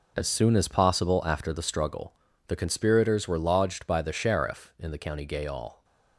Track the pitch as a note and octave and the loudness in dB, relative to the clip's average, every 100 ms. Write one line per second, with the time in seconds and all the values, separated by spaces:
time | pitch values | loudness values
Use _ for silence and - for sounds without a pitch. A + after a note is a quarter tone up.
0 | _ - F2+ - A2+ A2 - - F#2 F2+ | _ -6 -4 2 4 4 2 4 4 4
1 | F2 F#2 E2 D2+ E2 D#2+ - - D2+ - | 2 2 2 -2 -2 -4 -4 -4 -4 -6
2 | - _ _ _ - F2 F2+ - A2 A2+ | -14 _ _ _ -8 -4 -4 0 4 4
3 | A2 G#2+ G2 E2 E2 F#2 G2 - - E2 | 4 0 0 -2 2 2 2 -4 -2 -2
4 | D#2 - A2+ F#2+ - - - _ E2 D2+ | -2 -2 0 0 0 -6 -16 _ -8 -8
5 | - D2+ D2 D2+ D2 C2+ A#1 - _ _ | -8 -8 -6 -6 -4 -6 -10 -14 _ _
6 | _ | _